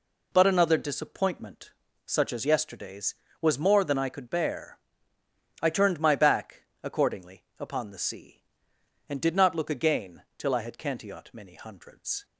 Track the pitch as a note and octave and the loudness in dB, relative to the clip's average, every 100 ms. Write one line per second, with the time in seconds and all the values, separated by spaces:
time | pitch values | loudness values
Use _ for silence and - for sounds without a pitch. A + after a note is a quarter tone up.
0 | _ _ _ F3+ F#3+ F#3 D#3+ D#3+ D3+ - | _ _ _ 4 6 6 4 4 0 -8
1 | D3 - F#3+ D#3 A2 - - _ _ _ | -10 -4 -4 -2 -12 -14 -20 _ _ _
2 | - - C#3 A#2+ C#3 D3+ - G#2+ F#2+ G2 | -6 -2 -2 -2 0 0 0 -10 -12 -8
3 | - - _ _ D#3+ C3+ E3+ G#3 D#3+ C3+ | -8 -8 _ _ 0 2 4 4 4 0
4 | C3+ C3+ B2 F3 D3+ F2+ D#2 - _ _ | -2 -6 -6 -2 -2 -4 -12 -20 _ _
5 | _ _ _ _ _ _ E3 F3 G3 D#3 | _ _ _ _ _ _ -2 2 0 2
6 | D#3 C3+ D3+ A2+ - - _ _ C#3 - | 2 4 4 4 -2 -20 _ _ -8 0
7 | C3+ G#2 F2+ G2 _ _ C#3+ C3+ G#2+ G2+ | 0 -2 -12 -20 _ _ -8 -6 -6 -8
8 | - G#2 - _ _ _ _ _ _ _ | -8 -8 -18 _ _ _ _ _ _ _
9 | _ C#3 E3 E3+ F#3 E3+ D3+ C3+ D#3 C#3+ | _ -2 0 4 2 2 -4 0 0 0
10 | F#2+ E2+ _ _ C#3+ B2 A2+ - D3 B2 | -4 -18 _ _ -2 -2 -4 -8 -6 -6
11 | G#2+ E2+ - A2+ G2 - A2+ G2 - - | -10 -14 -14 -16 -16 -16 -16 -16 -20 -16
12 | - - - | -10 -10 -10